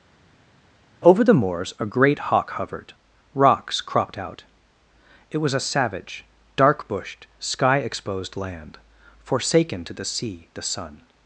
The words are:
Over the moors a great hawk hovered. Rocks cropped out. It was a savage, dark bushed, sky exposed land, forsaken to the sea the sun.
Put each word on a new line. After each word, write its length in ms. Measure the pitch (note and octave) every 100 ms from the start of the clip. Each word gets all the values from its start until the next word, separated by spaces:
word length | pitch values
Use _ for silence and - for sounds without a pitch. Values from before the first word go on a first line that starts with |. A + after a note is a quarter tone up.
| _ _ _ _ _ _ _ _ _ _
Over 220 | E3+ F#3
the 80 | A#3+
moors 400 | F3 F#2+ F2 F#2+ -
a 40 |
great 460 | A2 A#2+ C3+ C#3+ -
hawk 200 | G#2+ -
hovered. 420 | - F#2+ E2 - - _ _ _
Rocks 460 | C3+ C3+ A2+ - -
cropped 360 | - B2 G2 -
out. 280 | F2 - _ _ _ _ _ _ _ _ _
It 80 | D3+
was 140 | D3+
a 60 | C3
savage, 680 | - C#3+ A#2+ F#2+ - - _ _ _
dark 320 | - C3+ C#3+ -
bushed, 400 | G2 - - - _
sky 400 | - - C3 C#3
exposed 580 | A#2+ - - F#2+ F2+ -
land, 420 | F#2+ E2+ D2+ - _ _ - _
forsaken 640 | - C3 - E3 E3 F#2+
to 100 | E2+
the 120 | F#2+
sea 420 | G2 - A#2 E2+ E2
the 80 | -
sun. 400 | - - E2 D2 _ _